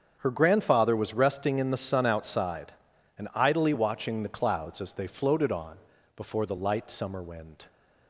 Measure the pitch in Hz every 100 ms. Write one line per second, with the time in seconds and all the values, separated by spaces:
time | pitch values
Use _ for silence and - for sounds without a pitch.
0 | _ _ 139 123 160 208 - 123 110 113
1 | 101 107 135 - 147 135 131 131 - 135
2 | 123 107 - 113 90 82 71 - _ _
3 | _ - 104 - 135 156 156 147 110 113
4 | - 110 104 - 120 90 80 - 98 -
5 | 95 - 135 156 139 92 80 82 - _
6 | _ - 110 110 104 95 98 110 - -
7 | 101 95 85 82 80 76 - _ _ _